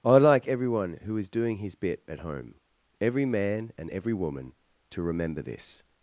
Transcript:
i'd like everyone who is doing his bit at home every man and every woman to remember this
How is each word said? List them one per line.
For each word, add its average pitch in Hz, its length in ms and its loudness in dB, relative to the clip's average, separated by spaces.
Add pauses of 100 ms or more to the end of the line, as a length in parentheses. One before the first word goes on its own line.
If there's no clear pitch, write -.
i'd 135 200 8
like 143 240 6
everyone 117 560 -2
who 107 140 -4
is 101 100 -4
doing 113 300 -2
his 98 180 -8
bit - 320 -4
at 76 140 -10
home 69 360 -10 (460)
every 123 240 0
man 110 520 -2
and 82 140 -10
every 101 240 -4
woman 69 380 -6 (380)
to 87 120 -6
remember 82 400 -2
this - 400 -10 (200)